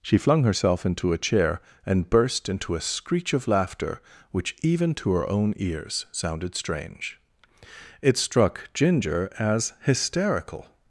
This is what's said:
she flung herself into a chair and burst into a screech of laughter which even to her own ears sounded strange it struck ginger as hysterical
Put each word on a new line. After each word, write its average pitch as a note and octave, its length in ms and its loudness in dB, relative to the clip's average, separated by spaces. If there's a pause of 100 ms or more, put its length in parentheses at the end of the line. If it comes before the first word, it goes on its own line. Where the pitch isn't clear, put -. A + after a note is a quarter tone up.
she - 160 2
flung D3 260 4
herself F#2+ 420 2
into F2+ 280 0
a E2 40 0
chair E2 440 0 (240)
and F#2 240 0
burst A#2 400 2
into F#2+ 260 -4
a D#2+ 60 -4
screech - 520 -4
of C3+ 140 -2
laughter - 540 -2 (300)
which - 320 -4
even E3 320 2
to - 160 -2
her F2 180 0
own G#2 280 2
ears - 540 -4
sounded E2+ 440 -6
strange - 640 -8 (800)
it C3+ 160 4
struck - 560 2
ginger G2 640 2
as A2 360 0 (100)
hysterical - 840 -2 (240)